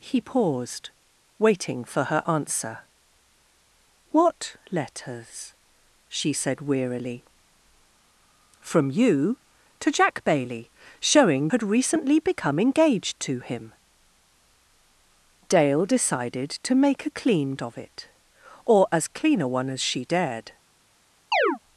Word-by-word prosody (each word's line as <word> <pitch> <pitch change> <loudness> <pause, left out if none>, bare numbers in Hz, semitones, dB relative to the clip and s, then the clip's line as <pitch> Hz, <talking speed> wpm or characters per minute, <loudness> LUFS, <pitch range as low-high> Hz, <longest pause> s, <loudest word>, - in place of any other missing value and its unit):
He 260 - -2
paused, 160 - -3 0.5
waiting 205 - +1
for 105 - -2
her 155 0 -1
answer. 160 -4 -2 1.3
"What 330 +2 +2 0.2
letters?" 120 -4 -9 0.6
she 150 - -2
said 135 0 -2
wearily. 125 -4 -4 1.4
"From 150 -5 0
you 220 - +2 0.4
to 315 - +1
Jack 375 +4 +2
Bailey 125 -5 -2 0.3
showing 155 - +5
had 220 -4 0
recently 300 +3 +3
become 175 - -2
engaged 270 - +2
to 130 -4 -4
him." 110 -5 -11 1.8
Dale 155 0 +4
decided 130 - -1
to 255 - 0
make 275 +2 +3
a 300 - -7
clean 150 - +1
of 120 -2 -9
it, - - -15 0.6
or 200 -5 +6
as 165 -2 +1
clean 300 - +1
a - - -2
one 130 +1 -3
as 130 -1 -6
she - - -1
dared. 165 -7 -3
160 Hz, 110 wpm, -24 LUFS, -, 1.8 s, or